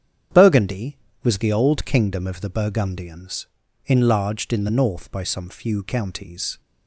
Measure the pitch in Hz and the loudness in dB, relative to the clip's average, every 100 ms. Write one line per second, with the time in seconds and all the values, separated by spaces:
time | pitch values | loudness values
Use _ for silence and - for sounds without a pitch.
0 | _ _ _ - 196 139 101 98 127 - | _ _ _ 6 8 6 2 -4 -8 -12
1 | _ _ 123 101 110 104 135 151 - 127 | _ _ -2 0 0 2 2 0 0 2
2 | 104 92 92 90 98 110 107 101 98 90 | 2 -2 -6 -6 -6 -4 -2 -2 -4 -4
3 | 87 82 92 - - _ _ _ - 127 | -10 -14 -12 -12 -12 _ _ _ 0 2
4 | 120 107 98 110 - 110 101 120 123 87 | 4 2 0 -6 -4 -2 0 0 0 -2
5 | - 98 90 - 90 - 113 104 95 123 | -10 -8 -6 -8 -10 -10 -6 -6 -4 -6
6 | 98 - - 87 - - _ _ | -6 -10 -14 -12 -12 -12 _ _